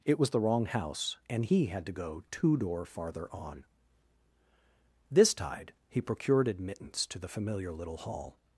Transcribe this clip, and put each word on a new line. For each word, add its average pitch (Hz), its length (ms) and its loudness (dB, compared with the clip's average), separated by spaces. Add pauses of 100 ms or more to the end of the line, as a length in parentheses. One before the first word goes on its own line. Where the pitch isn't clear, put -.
It 147 140 4
was 147 140 4
the 123 80 2
wrong 110 260 4
house, 80 520 -4 (120)
and 113 160 0
he 175 240 4
had 90 200 -6
to 95 60 -8
go 82 380 -8
two 156 260 4
door 87 280 -2
farther 82 480 -8
on. 76 320 -12 (1500)
This 196 240 8
tide - 380 -8 (160)
he 120 140 -2
procured 131 460 2
admittance 92 580 -6
to - 140 -12
the 92 80 -10
familiar 101 440 -4
little 80 260 -8
hall. - 420 -10 (180)